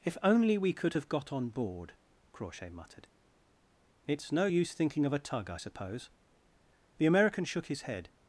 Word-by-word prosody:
"If 175 - -3
only 215 +2 +6
we 190 -3 +1
could 170 0 -2
have 150 -2 -3
got 150 -1 -3
on 125 -3 -3
board!" 95 -8 -7 0.4
Crawshay 90 - -11
muttered. 85 -1 -18 1.0
"It's 145 +1 -3
no 175 +7 +3
use 175 -3 +2
thinking 150 -2 +1
of 140 - -2
a 145 - +1
tug, 125 -8 -6
I 85 - -8
suppose?" 85 - -10 0.9
The 155 - +4
American 195 +2 +5
shook 165 +1 -4
his 145 -2 -5
head. - - -8
155 Hz, 175 wpm, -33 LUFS, 135-175 Hz, 1.0 s, only